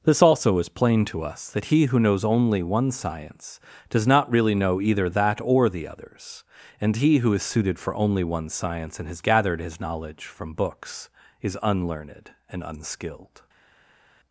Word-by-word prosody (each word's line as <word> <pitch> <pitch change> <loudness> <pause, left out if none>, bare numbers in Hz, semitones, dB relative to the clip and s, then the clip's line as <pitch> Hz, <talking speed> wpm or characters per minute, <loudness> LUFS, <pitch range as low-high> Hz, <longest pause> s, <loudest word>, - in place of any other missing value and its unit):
This 155 +2 +5
also 145 - +5
is 85 -1 -1
plain 115 +3 +2
to 90 -6 -7
us 75 -2 -9
that 105 - -4
he 155 0 +4
who 130 -2 +2
knows 105 -2 +2
only 110 -3 +2
one 110 +9 0
science, 85 - -9 0.3
does 115 0 -1
not 140 -1 +5
really 110 -3 +3
know 95 -1 0
either 100 -3 +1
that 105 +4 +1
or 130 -2 +3
the 85 -5 -9
others, - - -16 0.4
and 105 0 0
he 145 +5 +4
who 120 -4 +2
is 100 - -1
suited 95 -7 -1
for - - -6
only 100 -2 0
one 85 -2 -5
science 85 -2 -6
and - - -9
has 85 -1 -11
gathered 100 -6 +2
his 80 -1 -10
knowledge 80 -2 -9
from 80 0 -13
books, - - -7 0.3
is 100 -1 -5
unlearned 85 -8 -4 0.2
and 90 - -9
unskilled. 80 -1 -11
100 Hz, 175 wpm, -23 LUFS, 85-115 Hz, 0.4 s, This